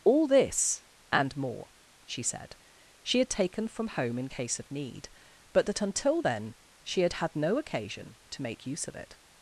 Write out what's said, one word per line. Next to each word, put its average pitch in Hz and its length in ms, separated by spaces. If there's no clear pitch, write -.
All 294 220
this, 254 560
and 139 260
more, 117 300
she - 180
said, - 320
she - 160
had 254 100
taken 220 380
from 226 220
home 120 280
in 131 120
case 123 320
of - 120
need, 143 380
but 190 120
that - 160
until 285 420
then 110 340
she - 180
had 175 120
had - 220
no 156 220
occasion 110 580
to - 120
make 117 240
use 143 200
of - 80
it. - 200